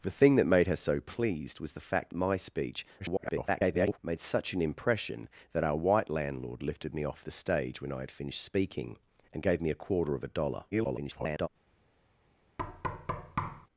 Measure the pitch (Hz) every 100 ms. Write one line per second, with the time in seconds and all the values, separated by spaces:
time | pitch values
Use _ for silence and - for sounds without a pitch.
0 | 95 - 139 135 76 90 87 78 - 73
1 | - - 117 80 69 - 78 - - 95
2 | - 85 92 95 - - 65 - - -
3 | 92 92 - 80 - 92 92 85 98 -
4 | - 82 - 117 - 92 80 73 - 110
5 | - 57 55 - - 82 78 78 87 107
6 | - 78 71 67 62 62 71 76 73 78
7 | 73 - - - - 82 64 64 69 65
8 | 67 - 71 - - 98 95 - 58 52
9 | _ _ _ 78 92 87 80 73 - 92
10 | 76 67 67 - 73 50 - 107 87 65
11 | 71 - 92 76 85 _ _ _ _ _
12 | _ _ _ _ _ - - - - -
13 | - - - - - - -